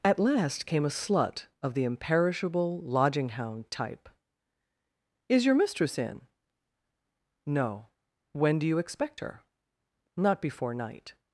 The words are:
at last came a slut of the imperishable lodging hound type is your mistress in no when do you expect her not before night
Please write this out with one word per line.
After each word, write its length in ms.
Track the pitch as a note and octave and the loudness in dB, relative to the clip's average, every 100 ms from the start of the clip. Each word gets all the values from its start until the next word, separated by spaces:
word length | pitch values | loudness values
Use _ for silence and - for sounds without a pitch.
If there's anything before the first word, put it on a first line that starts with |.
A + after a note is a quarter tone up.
at 160 | G3+ F#3+ | 2 4
last 460 | A3 C#4+ D3+ - | 2 2 0 -4
came 180 | - D#3+ | -2 0
a 60 | D3 | 0
slut 560 | - - G3 G#2+ - - _ | -4 0 0 0 -4 -16 _
of 140 | C3+ | -4
the 80 | B2+ | -2
imperishable 960 | B2+ A#2+ - D#3+ F3 F3 F3+ F3 F3 F3 | -2 -2 0 2 2 0 -4 -2 -2 -4
lodging 480 | D3+ B2+ C#3 C#3+ B2+ | -2 2 4 2 -4
hound 400 | A2+ A2+ A2 A2+ | -6 -8 -8 -10
type 400 | - A#2 - - _ _ _ _ _ _ _ _ _ _ _ _ | -8 -8 -8 -20 _ _ _ _ _ _ _ _ _ _ _ _
is 160 | B3+ | 4
your 80 | B3+ | 6
mistress 460 | C4+ G4+ - D#3 - | 4 2 0 -2 0
in 220 | A2+ - - _ _ _ _ _ _ _ _ _ _ _ | -6 -8 -18 _ _ _ _ _ _ _ _ _ _ _
no 400 | - C#3+ A#2+ G2+ - _ _ _ _ | -4 -2 -2 -6 -14 _ _ _ _
when 240 | C#3+ D3+ D#3 | 0 2 2
do 80 | |
you 140 | D#3+ D#3+ | 2 0
expect 420 | E3+ - - - | -2 -6 -6 -6
her 240 | - - _ _ _ _ _ _ _ - | -12 -12 _ _ _ _ _ _ _ 0
not 240 | G3 F#3+ | 0 0
before 340 | D#3 - B2 | -4 -4 -6
night 420 | A#2+ A2+ - - _ _ | -4 -8 -10 -20 _ _